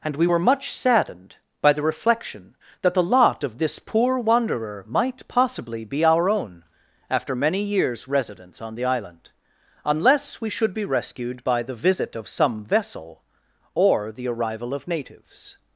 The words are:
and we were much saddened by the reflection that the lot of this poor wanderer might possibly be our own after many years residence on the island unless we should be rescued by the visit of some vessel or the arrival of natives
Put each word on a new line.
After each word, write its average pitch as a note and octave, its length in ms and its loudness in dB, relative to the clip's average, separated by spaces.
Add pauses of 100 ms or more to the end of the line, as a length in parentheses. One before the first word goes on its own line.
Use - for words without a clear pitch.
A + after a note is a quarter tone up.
and D3 120 -4
we D#3+ 120 2
were F3 140 4
much B3+ 320 2
saddened C3 680 0 (240)
by D3 120 6
the C#3+ 100 0
reflection D#3 720 -2 (280)
that F3+ 120 2
the F3+ 80 4
lot G3 400 2
of A#2 160 -6
this D#3 200 0
poor B3+ 400 0
wanderer D#3 680 -2
might G3 400 -4
possibly A#2 580 -2
be C#3+ 200 0
our E3+ 240 4
own A2 340 -4 (480)
after C3 240 -2
many D#3 300 0
years F3+ 440 -2
residence A#2+ 540 -4
on A2 140 -8
the A#2+ 100 -4
island G#2+ 460 -4 (540)
unless E3+ 560 2
we A3 100 -2
should G3 240 0
be G#3+ 100 -4
rescued B2+ 580 -2
by A#2+ 200 0
the A#2+ 120 -6
visit C3+ 400 0
of - 140 -8
some A#2 340 0
vessel G#2 600 -2 (500)
or C3+ 380 2
the B2 160 -6
arrival A#2 480 -2
of C#3 120 -8
natives - 680 -8 (180)